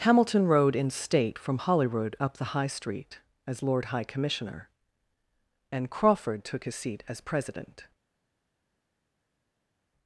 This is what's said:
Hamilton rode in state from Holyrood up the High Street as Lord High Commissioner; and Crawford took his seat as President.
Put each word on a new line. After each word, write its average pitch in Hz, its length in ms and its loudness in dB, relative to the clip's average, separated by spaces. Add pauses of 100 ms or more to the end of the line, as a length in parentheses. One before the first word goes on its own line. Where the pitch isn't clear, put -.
Hamilton 226 460 6
rode 143 280 6
in 135 140 0
state 127 480 0
from 131 220 -4
Holyrood 120 640 0
up 139 160 -4
the - 180 -8
High 139 140 0
Street - 500 -10 (260)
as 127 180 -8
Lord 127 240 -2
High 117 180 -4
Commissioner; 127 640 -6 (1040)
and 127 180 -6
Crawford 123 540 2
took - 180 -8
his 123 140 -8
seat 107 320 -8
as 117 100 -10
President. - 720 -8 (2250)